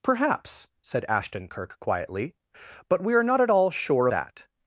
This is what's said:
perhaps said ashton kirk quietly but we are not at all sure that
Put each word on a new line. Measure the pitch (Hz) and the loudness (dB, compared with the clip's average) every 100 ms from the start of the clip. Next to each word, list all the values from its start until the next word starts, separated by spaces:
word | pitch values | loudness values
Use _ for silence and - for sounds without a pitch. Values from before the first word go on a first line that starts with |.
perhaps | - 240 285 - - - - _ | 0 0 0 -2 -6 -16 -18 _
said | - 123 - | -6 -6 0
ashton | 107 - 101 92 | -2 -2 -10 -10
kirk | - 90 - | -12 -12 -8
quietly | - 90 90 95 139 _ _ - - - _ | -4 -2 -2 -6 -6 _ _ -20 -20 -20 _
but | 180 | 0
we | 190 | 2
are | 240 | 2
not | 233 262 | 2 2
at | 240 | 4
all | 196 185 | 4 2
sure | - - 131 123 | 0 0 2 4
that | 95 67 - - _ | 0 -4 -14 -20 _